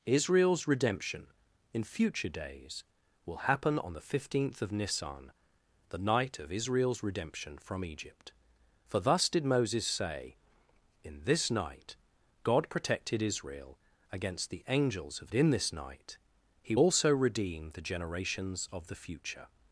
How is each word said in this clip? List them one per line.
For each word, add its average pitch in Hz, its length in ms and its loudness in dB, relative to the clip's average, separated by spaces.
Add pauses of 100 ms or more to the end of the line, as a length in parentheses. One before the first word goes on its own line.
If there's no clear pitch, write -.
Israel's 180 600 4
redemption 110 600 0 (480)
in 113 80 0
future - 460 0
days 71 540 -10 (400)
will - 220 -8
happen 139 320 2
on - 160 -4
the - 80 -8
fifteenth 139 640 -2
of 98 80 -4
Nisan, 76 600 -4 (580)
the - 100 -6
night 117 400 2
of 76 120 -10
Israel's 127 520 0
redemption 87 560 -6
from 92 260 -6
Egypt, - 460 -12 (560)
for 107 120 2
thus 143 300 4
did 160 160 2
Moses 117 400 4
say, 73 520 -4 (680)
"In 73 220 -12
this 156 260 2
night 82 460 -4 (440)
God 127 260 4
protected - 540 -2
Israel 69 560 -4 (340)
against 92 380 -4
the 90 180 -10
Angels 113 540 0
of - 120 -10
In 151 160 6
this 110 240 2
night 69 460 -12 (420)
He 110 180 0
also 165 300 6
redeem 101 640 2
the - 100 -12
generations 90 880 -4
of 87 160 -10
the 98 140 -10
future." - 460 -10 (240)